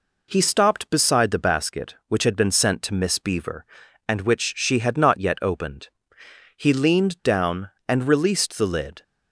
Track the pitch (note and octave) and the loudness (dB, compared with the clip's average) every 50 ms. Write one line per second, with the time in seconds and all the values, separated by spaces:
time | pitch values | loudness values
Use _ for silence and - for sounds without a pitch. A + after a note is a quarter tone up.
0 | _ _ _ _ _ _ - F#3+ F3+ - - - - G#2 - - - _ - - | _ _ _ _ _ _ 0 0 0 2 2 2 2 2 2 -2 -6 _ -2 0
1 | - - C#3+ A#2+ A#2 G#2+ G#2 F2 - F#2 E2 D#2 - - - D2 C2 - - _ | 2 2 4 2 2 2 0 0 0 0 0 0 -2 -6 -8 -8 -10 -10 -14 _
2 | _ _ G#2+ A2 - A#2+ G2+ G2+ G#2+ G2 F#2+ - - G#2+ F2+ - - - G2+ F#2 | _ _ -2 0 2 0 2 2 0 2 2 2 2 2 0 -2 -4 -4 -2 -2
3 | F#2 F2+ - - _ G2+ F#2 E2+ - - D#2+ D#2 - _ - - - _ _ _ | -2 -2 -2 -4 _ -4 -4 -4 -4 -8 -12 -12 -16 _ -20 -20 -20 _ _ _
4 | _ - A2 G2+ F#2+ A2+ A#2 - - - - - - - C3 A#2+ A2 B2 A#2+ D3 | _ -4 -4 -2 0 0 0 0 0 -8 -6 -4 -2 0 0 0 0 0 0 2
5 | D#3 C#3 - - F#2+ F#2 E2+ - - G2 F2 - E2 D2+ C#2 C#2+ - _ _ _ | 2 2 2 2 0 -2 -2 -2 -2 -4 -4 -4 -6 -10 -10 -14 -20 _ _ _
6 | _ _ _ _ - - - - - _ _ _ - D3 C3+ C3 C3+ D#3+ E3+ F#3 | _ _ _ _ -20 -20 -20 -20 -20 _ _ _ 0 0 2 2 2 2 2 2
7 | F#3+ G3 F3 _ _ B2+ G#2+ F#2+ F2 E2+ E2+ F2+ G2 G2 _ _ _ - B2 C3 | 2 0 -2 _ _ 0 2 2 0 -2 -2 -4 -8 -12 _ _ _ -2 -2 0
8 | B2+ C#3 D3 C#3+ D#3+ G3+ G3+ - - - - - A2 F#2+ E2+ D#2+ C#2 C#2 - - | 2 2 2 4 4 0 0 0 -2 -4 -2 -2 -2 -2 0 -4 -6 -6 -12 -20
9 | _ _ _ _ _ _ | _ _ _ _ _ _